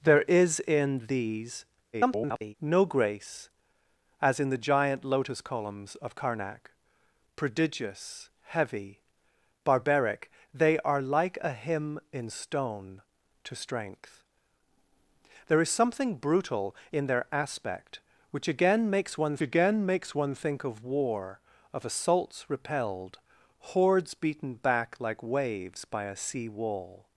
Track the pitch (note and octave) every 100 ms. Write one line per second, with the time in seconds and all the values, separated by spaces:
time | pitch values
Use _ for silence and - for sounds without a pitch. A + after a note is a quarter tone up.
0 | D#3 D3 - F3 F3+ - - D3+ C#3+ C3+
1 | A2+ C3 A2 A2 A#2 - - _ _ A2+
2 | B3+ A3 F3+ A#2 G#2+ G#2 D3+ F3 F#3+ C#3
3 | G#2+ G#2 - - - _ _ _ _ _
4 | _ _ C#3 C3 C#3 C3 B2 C#3+ C#3 C3+
5 | C#3 C3+ C3 B2 - B2 G#2 G2+ G2+ -
6 | A#2+ - C3 A2+ G2 - - _ _ _
7 | _ _ _ - C#3+ A2 D#3+ - A2 G2
8 | - - - _ - E3 D3 A2+ G2 G2
9 | _ _ _ _ _ _ - C3 D3 C#3+
10 | A#2 G#2 - _ _ C3 D#3+ D#3+ - C#3+
11 | C3+ D3 F3+ - D#3+ A#2 D#3+ D#3+ D3+ D3+
12 | _ C3+ A2+ - - C#3+ B2+ G#2 F#2+ F#2+
13 | _ _ _ _ - - - B2 G#2 G2
14 | - - _ _ _ _ _ _ _ _
15 | _ _ _ - - D#3+ E3 - A#3+ -
16 | C4 D3 C#3+ F3 - A2+ G2 - - D3+
17 | C#3 B2 - D3 D3 - A2 F2+ _ -
18 | _ _ _ C#3+ - C3+ F3+ A3 A3 G3
19 | F#3 - D#3 C#3+ C#3+ E3 F#3 G#3+ F#3+ F#3
20 | - D3+ C#3+ C3+ D#3 C#3 C3+ G#2+ B2 C#3+
21 | C3 G#2 F#2+ G2 _ _ _ - A#2+ -
22 | - F3+ - - - C#3 - D3 A2+ F#2
23 | F#2 - _ _ _ _ - F#3+ F#3 F#3+
24 | E3 - D#3+ D3+ C#3 A#2 C3 A#2+ A#2 -
25 | A2+ A2 A2+ C3+ C3 G#2 F2+ - - A2
26 | G2+ G2 - C3 A2+ G#2 A2+ G2+ F2+ F2+
27 | _